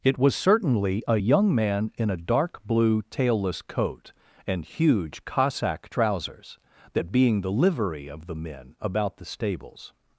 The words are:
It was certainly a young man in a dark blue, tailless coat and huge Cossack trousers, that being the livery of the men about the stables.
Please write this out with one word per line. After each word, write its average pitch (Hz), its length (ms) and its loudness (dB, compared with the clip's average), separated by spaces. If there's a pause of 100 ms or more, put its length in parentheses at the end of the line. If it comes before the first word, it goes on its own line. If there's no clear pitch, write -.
It 135 140 2
was 131 180 4
certainly 123 720 2
a 113 100 4
young 143 400 4
man 107 420 0
in 107 140 0
a 92 60 0
dark 120 480 -2
blue, 113 380 2
tailless 107 600 -2
coat - 500 -6 (340)
and 90 180 -4
huge 110 600 0
Cossack - 680 -4
trousers, 101 720 -4 (360)
that 90 180 -4
being 117 280 4
the 95 120 -2
livery 107 560 0
of 78 180 -12
the 87 80 -8
men 69 460 -10
about 98 380 -4
the - 60 -16
stables. - 680 -8 (260)